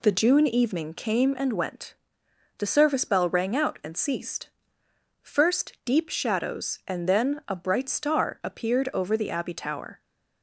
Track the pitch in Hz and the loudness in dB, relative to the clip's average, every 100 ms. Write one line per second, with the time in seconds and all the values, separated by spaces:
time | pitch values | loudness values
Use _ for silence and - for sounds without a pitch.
0 | 214 180 226 285 302 240 233 170 156 165 | 2 4 4 6 4 4 2 0 -6 -6
1 | 226 226 262 269 269 202 156 - - _ | -2 2 2 0 -2 -2 -4 -6 -18 _
2 | _ _ _ _ _ - 208 285 302 262 | _ _ _ _ _ -6 0 4 4 4
3 | - 190 180 175 190 247 302 - 160 165 | 2 2 2 0 0 0 -2 -4 -10 -6
4 | - 269 - - - _ _ _ _ _ | -4 -4 -6 -12 -12 _ _ _ _ _
5 | _ _ - - 330 349 - _ - 277 | _ _ -4 2 2 2 -8 _ 0 0
6 | 320 - 240 185 - - - - - 180 | 0 -4 -2 0 -2 -6 -8 -8 -6 -2
7 | 175 196 262 285 - 185 185 208 262 - | 2 2 2 -2 -4 -4 0 0 0 -6
8 | 294 302 - - 190 - 226 247 269 - | -2 0 0 -4 -10 -6 -2 0 0 -4
9 | 185 220 208 170 170 170 156 143 - - | -2 -2 -2 -4 -4 -6 -6 -6 -10 -16
10 | _ _ _ _ | _ _ _ _